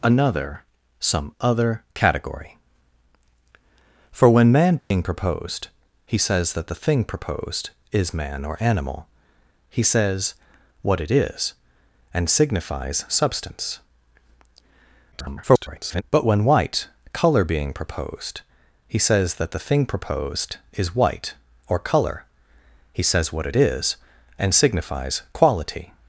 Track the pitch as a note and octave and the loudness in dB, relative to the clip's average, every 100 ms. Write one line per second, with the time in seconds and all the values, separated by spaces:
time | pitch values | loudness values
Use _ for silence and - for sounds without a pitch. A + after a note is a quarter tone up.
0 | A#2 A#2+ C#3+ E2 C#2 D2 _ _ _ _ | 4 4 4 0 -6 -10 _ _ _ _
1 | - D#2+ D2 _ B2 A#2 A#2 A2+ _ - | 0 0 -4 _ 0 2 0 -2 _ 0
2 | F#2 - - C#2 - - _ _ _ _ | 2 2 -6 -12 -14 -20 _ _ _ _
3 | _ _ _ _ _ _ _ _ _ _ | _ _ _ _ _ _ _ _ _ _
4 | _ - B2 A#2 A#2 C3+ F3+ E3 _ F#2+ | _ 4 6 8 8 6 4 0 _ -2
5 | F2 E2+ F#2 - - - - _ _ _ | -2 -2 -2 -2 -6 -10 -12 _ _ _
6 | _ G#2+ - F#2+ F2 - E2 - - C#3+ | _ -2 2 2 0 -4 -6 -4 0 0
7 | G2+ - - D2 - - - _ _ G#2+ | -2 -6 -8 -8 -6 -6 -8 _ _ -2
8 | F2 D#2+ D2 C#2+ D2 D#2+ A#2 G2+ C2+ - | -2 -4 -6 -6 -8 -2 0 0 -2 -8
9 | - _ _ _ _ _ _ - A2 A#2 | -14 _ _ _ _ _ _ -2 2 2
10 | G2+ F#2+ - - _ _ _ _ G2 F2+ | 0 -2 -6 -8 _ _ _ _ -2 -2
11 | D2+ C3+ F#2 - - - _ _ _ _ | 2 0 0 -4 -8 -8 _ _ _ _
12 | _ F2 F2 - D3+ G2 - C#2 C2 - | _ -2 0 2 2 0 -4 -8 -6 -6
13 | - - D3 - - - - - _ _ | -4 -2 0 -2 -10 -10 -10 -10 _ _
14 | _ _ _ _ _ _ _ _ _ _ | _ _ _ _ _ _ _ _ _ _
15 | _ - B1 C#2+ - B2+ - - - F2+ | _ -16 -14 -12 4 4 4 -12 -6 -6
16 | - D#3 A2+ G#2 G#2+ C#3+ D#2+ - - _ | 0 0 2 2 4 2 2 -6 -8 _
17 | - - E3 C3+ E2 D#2 C#2+ - - - | -14 0 2 2 2 -2 -4 -8 -10 -8
18 | C#2+ - - - _ _ _ _ _ A2 | -10 -10 -12 -14 _ _ _ _ _ -2
19 | - G#2 F#2 - E2 D#2+ - C#3+ C#3 - | 2 2 2 -2 -6 -6 0 0 0 -4
20 | - C#2+ C#2+ - - - _ - F2 G#2+ | -6 -6 -4 -6 -8 -12 _ -4 -4 2
21 | A2 - - - _ _ - F2+ - D#3 | 0 0 -12 -16 _ _ -4 -4 0 0
22 | F#2+ - _ _ _ _ _ _ _ - | 0 -6 _ _ _ _ _ _ _ -2
23 | F2+ F2+ D#2+ D#2+ D2 A2+ B2 C2 - - | 0 0 0 -4 -2 2 2 2 -6 -6
24 | _ _ _ - G2 - D3 E2+ - C#2 | _ _ _ -4 2 4 4 2 -4 -8
25 | C2+ - - - D#3+ F#2+ D2 - - _ | -6 -8 -10 2 2 2 -6 -10 -14 _